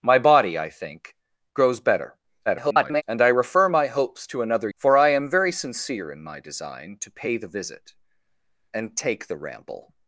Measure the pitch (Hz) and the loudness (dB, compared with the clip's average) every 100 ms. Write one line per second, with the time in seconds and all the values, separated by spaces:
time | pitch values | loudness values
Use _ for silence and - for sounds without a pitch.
0 | 120 127 151 147 104 80 80 - 82 73 | 4 4 8 6 4 -4 -8 -10 -14 -14
1 | - _ _ _ _ - 131 117 - 95 | -20 _ _ _ _ 2 2 2 0 0
2 | 67 _ _ _ 110 92 147 127 143 151 | -2 _ _ _ -4 -2 0 0 0 -4
3 | - 117 120 123 123 180 190 160 143 123 | -4 2 4 4 2 2 2 2 0 -2
4 | 131 - - 131 113 113 107 - 139 135 | -4 -6 -10 -6 -2 -2 -2 0 4 6
5 | 147 143 143 180 185 175 131 117 - 113 | 6 2 0 0 0 -4 -10 -10 -8 -8
6 | 80 73 78 73 76 - 76 64 80 101 | -8 -12 -16 -16 -16 -14 -12 -14 -16 -16
7 | 104 - - 117 90 101 80 - _ _ | -18 -10 -6 -6 -6 -10 -10 -14 _ _
8 | _ _ _ _ _ _ _ 110 110 - | _ _ _ _ _ _ _ -10 -8 -6
9 | 139 110 - 78 73 58 - 50 _ _ | -6 -6 -8 -10 -10 -14 -16 -16 _ _